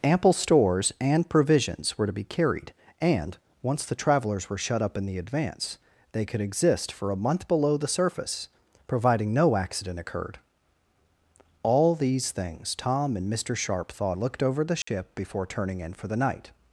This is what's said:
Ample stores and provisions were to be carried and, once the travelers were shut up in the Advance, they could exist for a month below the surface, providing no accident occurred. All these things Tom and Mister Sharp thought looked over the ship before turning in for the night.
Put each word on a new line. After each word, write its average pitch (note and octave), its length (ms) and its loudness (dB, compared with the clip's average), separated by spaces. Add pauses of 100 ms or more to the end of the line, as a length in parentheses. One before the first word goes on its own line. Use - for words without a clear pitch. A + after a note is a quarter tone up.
Ample F3 300 6
stores G2+ 640 4
and D3+ 300 2
provisions D3+ 640 2
were G#2+ 120 0
to G2 60 -4
be G#2 100 -6
carried A#2 500 -2 (280)
and, G2+ 360 0 (240)
once C3+ 220 -2
the - 120 -4
travelers A2+ 540 0
were G2+ 80 -4
shut A2+ 240 -2
up G2+ 140 -2
in G2 100 -2
the F#2+ 120 -4
Advance, A2 600 -6 (360)
they A2 100 0
could G#2 160 -4
exist G#2 500 2
for G2 220 -4
a F#2+ 60 -2
month C3 320 -2
below D3 260 4
the C#3+ 120 -2
surface, - 600 -4 (400)
providing A2+ 460 2
no C#3 240 4
accident F#2 420 -4
occurred. E2+ 400 -8 (1200)
All D3+ 320 4
these C3 360 0
things - 440 -6
Tom C3 420 -2
and F#2 120 -4
Mister A2+ 260 -4
Sharp F#2 360 -4
thought F#2 260 -2
looked A#2 280 -4
over C3+ 220 0
the E3 120 0
ship - 380 -6
before G2 320 -4
turning F#2+ 340 -4
in E2 120 -8
for - 160 -12
the G#2+ 80 -2
night. B2 360 -2 (220)